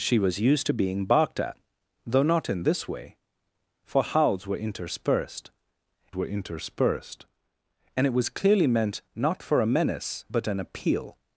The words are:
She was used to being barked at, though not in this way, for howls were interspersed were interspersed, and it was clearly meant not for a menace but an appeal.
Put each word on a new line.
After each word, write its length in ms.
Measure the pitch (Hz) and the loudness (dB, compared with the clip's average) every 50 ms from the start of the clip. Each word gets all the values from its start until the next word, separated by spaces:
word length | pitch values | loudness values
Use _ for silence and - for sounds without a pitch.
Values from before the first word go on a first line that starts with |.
She 160 | - - 123 | 0 2 2
was 220 | 110 98 95 90 98 | 2 2 2 0 2
used 260 | 107 127 147 143 - | 2 2 2 2 0
to 80 | - 135 | -2 0
being 320 | 107 98 92 95 98 98 | 0 0 0 0 -2 2
barked 340 | 95 120 147 160 - _ - | 2 4 4 2 0 _ -4
at, 180 | 78 57 - _ _ _ _ _ _ _ _ _ _ | -4 -4 -6 _ _ _ _ _ _ _ _ _ _
though 160 | 117 117 131 143 | 2 2 4 4
not 260 | 156 170 165 - - | 4 2 0 0 -2
in 140 | 104 87 87 | -4 0 0
this 240 | 139 180 - - | 0 0 0 -4
way, 300 | - 78 60 60 - - _ _ _ _ _ _ _ _ _ _ _ _ _ _ | -8 -8 -8 -8 -14 -18 _ _ _ _ _ _ _ _ _ _ _ _ _ _
for 160 | _ - 139 | _ 0 0
howls 460 | 120 - - 156 156 127 101 92 - | 0 4 2 4 4 4 2 0 -2
were 100 | 98 95 | -4 -4
interspersed 920 | - 101 113 101 - 90 82 - - _ 143 131 95 69 - - - _ - _ _ _ _ _ _ _ _ _ _ _ _ - | -2 -2 -6 -4 -6 -8 -8 -8 -4 _ 2 2 2 0 -4 -10 -16 _ -18 _ _ _ _ _ _ _ _ _ _ _ _ -6
were 100 | 92 90 | -4 -4
interspersed, 1000 | 67 98 104 95 - 85 80 - - _ - 135 110 78 65 - - - _ - _ _ _ _ _ _ _ _ _ _ _ _ _ _ | -2 -4 -6 -4 -6 -8 -8 -8 -12 _ 0 2 2 2 -2 -6 -12 -18 _ -20 _ _ _ _ _ _ _ _ _ _ _ _ _ _
and 80 | 131 135 | 0 0
it 80 | 139 | 2
was 160 | 120 127 117 - | 2 0 -2 -2
clearly 380 | _ - - 196 214 202 165 | _ 0 2 2 4 4 4
meant 340 | 131 117 113 110 104 101 - _ _ _ | 2 2 2 0 -2 -4 -8 _ _ _
not 260 | 113 120 156 180 _ | -2 -2 -2 -2 _
for 220 | - - 151 131 | -2 0 0 2
a 40 | 110 | 2
menace 600 | 110 123 156 175 117 80 67 - - - - - | 2 2 2 0 0 -2 -4 -6 -10 -10 -12 -12
but 200 | _ 120 120 104 | _ -4 -2 -2
an 120 | 110 98 98 | -2 -4 -4
appeal. 580 | 92 _ - - - 175 117 78 - - - _ _ _ _ | -6 _ -12 -4 -2 0 0 0 -2 -8 -18 _ _ _ _